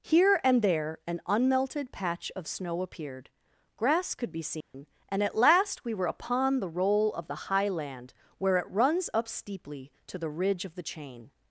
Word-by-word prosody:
Here 370 +4 +6
and 255 -2 +5
there 160 -6 +1
an 170 0 -4
unmelted 260 +4 +1
patch 175 -2 -4
of 185 -5 -8
snow 175 -1 -3
appeared, 145 -8 -8 0.5
grass 310 +10 +2
could 240 - -5
be 165 - -5
seen, 155 -3 -8 0.2
and 195 +1 0
at 205 - -1
last 350 - +5
we 235 -2 -3
were 185 -4 -1
upon 260 +8 0
the 190 - -4
roll 205 +5 +2
of 170 - -7
the 145 +1 -8
high 195 +1 +3
land 140 -8 -6 0.2
where 190 -1 +3
it 180 - -1
runs 280 - +2
up 225 +1 +1
steeply 150 -11 -8 0.2
to - - -7
the 165 -3 -4
ridge 185 +4 -1
of 180 -3 -11
the 180 - -8
chain. 135 -6 -10
190 Hz, 190 wpm, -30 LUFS, 160-245 Hz, 0.5 s, Here